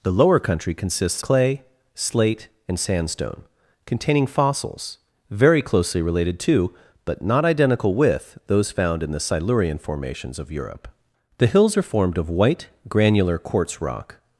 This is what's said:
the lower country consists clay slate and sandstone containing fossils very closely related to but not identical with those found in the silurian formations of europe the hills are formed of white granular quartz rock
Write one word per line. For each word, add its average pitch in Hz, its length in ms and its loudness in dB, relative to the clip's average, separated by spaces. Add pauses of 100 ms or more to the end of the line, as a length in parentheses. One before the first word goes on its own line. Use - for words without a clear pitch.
the 98 80 0
lower 143 280 4
country 85 340 -2
consists - 480 -4
clay 131 420 0 (320)
slate 110 540 0 (200)
and 90 100 -2
sandstone 82 680 -4 (420)
containing 143 400 0
fossils - 720 -4 (320)
very 139 320 4
closely 90 400 0
related 87 380 -2
to 98 340 0 (300)
but - 180 -6
not 123 220 0
identical 135 500 2
with 110 420 0 (120)
those 101 240 0
found 85 300 -2
in 76 100 -6
the 76 80 -6
silurian 87 580 -2
formations 69 640 -10
of 71 100 -14
europe 67 380 -12 (500)
the 123 80 4
hills 208 300 4
are 196 60 2
formed 92 360 0
of 82 100 -4
white 101 400 0 (200)
granular 104 500 4
quartz - 420 -4
rock 60 360 -8 (240)